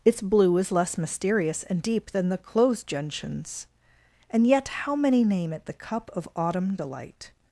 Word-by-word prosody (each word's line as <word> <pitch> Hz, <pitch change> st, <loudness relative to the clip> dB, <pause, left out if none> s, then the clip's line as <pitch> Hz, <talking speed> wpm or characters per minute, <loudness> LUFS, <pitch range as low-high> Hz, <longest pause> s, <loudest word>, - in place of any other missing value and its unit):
Its 230 Hz, +1 st, +5 dB
blue 195 Hz, -3 st, +5 dB
is 190 Hz, +2 st, 0 dB
less 175 Hz, 0 st, +1 dB
mysterious 175 Hz, 0 st, -1 dB
and 180 Hz, -4 st, -3 dB
deep 220 Hz, 0 st, -2 dB
than 190 Hz, -2 st, 0 dB
the 185 Hz, -, -1 dB
closed 230 Hz, +5 st, +1 dB
gentian's, 140 Hz, -, -7 dB, 0.6 s
and 230 Hz, +1 st, +4 dB
yet 270 Hz, +1 st, +4 dB
how 285 Hz, 0 st, -3 dB
many 265 Hz, -4 st, +4 dB
name 180 Hz, -6 st, 0 dB
it 155 Hz, -, -10 dB
the -, -, -9 dB
cup 225 Hz, 0 st, -7 dB
of 180 Hz, -3 st, -6 dB
autumn 180 Hz, +3 st, -1 dB
delight! 150 Hz, -7 st, -10 dB
190 Hz, 175 wpm, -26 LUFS, 170-225 Hz, 0.6 s, Its